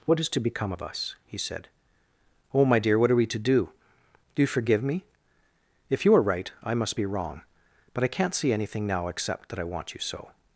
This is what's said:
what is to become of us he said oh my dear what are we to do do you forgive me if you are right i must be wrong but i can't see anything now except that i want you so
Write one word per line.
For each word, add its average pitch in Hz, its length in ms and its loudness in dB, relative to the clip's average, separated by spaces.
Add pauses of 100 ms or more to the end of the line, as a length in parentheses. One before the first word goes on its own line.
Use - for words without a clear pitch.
what 156 140 2
is 165 100 -4
to - 100 -2
become 110 320 -2
of 90 120 -6
us - 320 -10 (100)
he - 120 -12
said 85 320 -10 (840)
oh 139 120 6
my 123 140 6
dear 107 180 4
what 120 140 4
are 123 40 6
we 117 120 4
to 113 120 -6
do 117 320 2 (640)
do 147 80 2
you 139 40 4
forgive 117 360 2
me 151 220 -4 (840)
if - 160 -2
you 214 100 8
are 165 60 8
right 92 300 -2 (120)
i 113 100 -2
must 117 240 -2
be 107 100 -2
wrong 87 360 -6 (560)
but 123 60 0
i 127 40 0
can't 185 280 -2
see 135 180 0
anything 107 320 -4
now 90 220 -2
except - 420 -8
that 92 80 -8
i 90 60 -6
want 85 320 -8
you - 40 -14
so - 300 -10 (260)